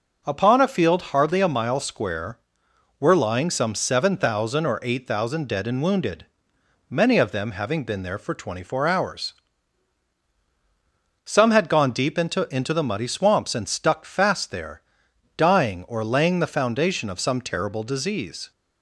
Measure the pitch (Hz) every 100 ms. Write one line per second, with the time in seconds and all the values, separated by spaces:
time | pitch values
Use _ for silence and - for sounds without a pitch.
0 | _ _ - 143 196 247 262 - 165 180
1 | - 139 151 185 190 123 113 135 - -
2 | 101 82 87 117 _ _ _ _ _ _
3 | 147 185 110 117 170 - 113 101 - 127
4 | 196 190 127 107 110 143 160 110 123 123
5 | - 107 117 160 127 101 107 127 165 196
6 | 123 82 - _ _ _ _ _ _ 127
7 | 240 220 110 104 107 95 104 160 110 101
8 | 92 101 - 160 - 90 92 131 151 185
9 | 110 - - _ _ _ _ _ _ _
10 | _ _ _ _ _ _ _ _ _ _
11 | _ _ - - 226 220 165 156 135 120
12 | 127 131 170 190 175 131 131 160 143 101
13 | 123 - 196 190 104 120 98 - 160 156
14 | - - 202 185 - 92 80 - _ _
15 | _ _ _ - 160 190 123 90 - 113
16 | 110 131 165 180 156 151 127 117 175 -
17 | 107 90 - 127 - 87 101 110 113 135
18 | 156 208 92 - - _ _ _